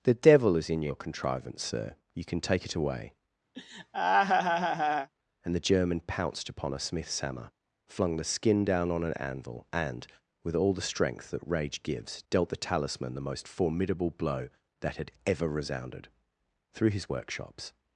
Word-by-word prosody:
The 125 - +7
devil 130 - +10
is 80 0 0
in 80 -1 +1
your 75 -3 -2
contrivance, 65 -1 -5
sir; - - -4 0.2
you 85 - -7
can 85 - -3
take 90 +2 +1
it - - -4
away," 70 -7 -3 2.3
and 85 +1 -2
the 80 -4 0
German 90 -3 +4
pounced - - -3
upon 70 - -5
a 70 - -6
smith's - - -2
hammer, 65 -3 -7 0.4
flung 85 -3 -1
the 80 +1 -4
skin 105 +2 +4
down 90 -3 +2
on 85 0 -1
an 80 - -1
anvil, 65 -3 -8
and, 75 -8 -3 0.4
with 85 0 -3
all 100 0 +4
the 95 - -3
strength - - -1
that - - -7
rage 75 -5 -2
gives, - - -6
dealt - - +3
the - - -3
talisman 65 0 -2
the 70 0 -6
most 65 - -7
formidable 85 +1 0
blow 65 -4 -3 0.3
that - - -3
had - - -8 0.2
ever 85 - +2
resounded 65 -4 -5 0.6
through 110 - +3
his 95 -8 -4
workshops. 65 -3 -7
80 Hz, 165 wpm, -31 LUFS, 70-90 Hz, 2.3 s, devil